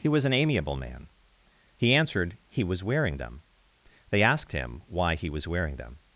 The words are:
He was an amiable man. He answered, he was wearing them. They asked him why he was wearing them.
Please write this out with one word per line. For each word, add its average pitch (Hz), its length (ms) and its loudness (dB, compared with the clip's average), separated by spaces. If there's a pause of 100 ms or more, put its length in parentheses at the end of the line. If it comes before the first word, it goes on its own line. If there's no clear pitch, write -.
He 156 80 2
was 147 160 4
an 135 80 4
amiable 117 440 2
man. 62 320 -10 (680)
He 120 160 4
answered, 107 420 2 (140)
he - 140 -2
was 90 200 -2
wearing 110 340 0
them. 60 260 -12 (640)
They 104 140 4
asked 135 280 2
him 62 360 -6
why 85 260 0
he 80 160 -4
was 76 180 -6
wearing 82 280 -2
them. 58 240 -14 (160)